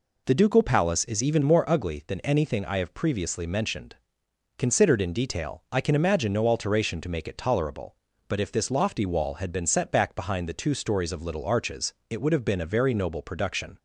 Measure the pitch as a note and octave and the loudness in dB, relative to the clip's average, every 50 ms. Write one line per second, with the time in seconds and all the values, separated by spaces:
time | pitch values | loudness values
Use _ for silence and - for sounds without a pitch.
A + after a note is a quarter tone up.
0 | _ _ _ _ _ - C3+ C#3 G3+ G#3 - A3+ A3 - B2 G#2 F2 E2+ E2+ - | _ _ _ _ _ 0 4 4 4 6 6 4 6 6 4 4 4 4 2 0
1 | - - A2+ G#2 B2 D3 D3+ D#3+ C#3 C#3+ E3 E3+ - - E3 D3+ G2 F2 D2+ D2 | -2 -4 -4 -2 -2 2 2 2 4 6 4 4 6 2 0 0 0 -4 -6 -6
2 | - - G2 F#2 - C3+ D3 D3 D#3 - - G#2 F#2+ - G2 G2 F2+ - _ - | -6 -8 -8 -4 -2 0 2 2 2 2 -2 -4 -2 -2 -2 -2 -2 -4 _ -2
3 | - E3 C3+ G2+ E2+ D#2 - - E2+ E2 F2+ G#2+ A2+ - - - B1 A#1+ - _ | -2 -2 0 0 -2 -4 -4 -6 -4 -2 -2 -2 -2 -2 -6 -8 -12 -14 -20 _
4 | _ _ _ _ _ _ _ _ _ _ _ - - B2 - - G#3+ F3+ C3 G2+ | _ _ _ _ _ _ _ _ _ _ _ -2 0 0 4 4 6 6 6 2
5 | F#2+ F2 F2 A#2 C3+ B2+ - F2 D#2 C#2 G1+ - _ _ - C3 - - D3 D3 | 2 -2 0 -2 -4 -4 -4 -6 -6 -6 -10 -12 _ _ -4 -2 0 2 2 2
6 | D#3+ F#3+ G#3 F3 A#2+ G2+ G2 G#2+ A2 A#2 A#2 A2 - G#2 G#2 A2 G#2+ - - D#2+ | 2 2 2 0 0 0 0 2 2 2 2 2 0 0 2 2 2 0 -4 -6
7 | - F2+ E2+ E2 - - - - - B2+ B2 F#2+ D#2 D2 - - A#1+ G1+ _ _ | -6 -6 -6 -6 -6 -8 -14 -4 0 0 0 2 0 -4 -6 -10 -14 -14 _ _
8 | _ _ _ _ _ _ A2 G2 G2+ - - A#2 - - B2 C#3 F3+ G3 - - | _ _ _ _ _ _ -2 -2 -2 0 0 -2 -2 0 0 0 0 0 0 -2
9 | G#2 F#2 E2+ D#2+ D2 C#2+ C#2+ D#2 F#2+ F2+ E2+ F#2 E2+ - - F3+ E3 - - B2 | -2 0 0 -2 -2 -2 -4 -6 -8 -6 -4 -4 -2 0 0 0 0 2 2 2
10 | G2+ - _ - F#2 G#2+ G2 F#2 F2 E2 E2 - - D3+ C#3 - - - G#2+ F#2+ | 2 2 _ -8 -4 -4 -4 -4 -4 -4 -6 -4 -2 -4 -4 -2 -2 -2 0 0
11 | F2+ D#2+ F2 D#2 D2 E2 D2+ D#2 B1 E2+ A#2 A#2 - - D#2 B1+ - - _ _ | 0 -2 -4 -6 -6 -6 -6 -4 -2 0 0 0 -2 -4 -8 -6 -8 -8 _ _
12 | _ _ A#2 G2+ A2+ D#3 E3 C#3+ A2 A#2 G2+ F2+ E2 D#2+ G#2 A2+ C3 C3+ A#2+ G#2 | _ _ -8 -4 0 0 0 0 0 0 0 0 -2 0 0 2 2 2 2 0
13 | F#2 E2+ D#2 D2+ - - F#2+ D#2+ G2+ F#2 - - - D#2+ D#2+ _ | 0 -2 -4 -6 -8 -8 -4 -4 -4 -4 -4 -6 -8 -8 -14 _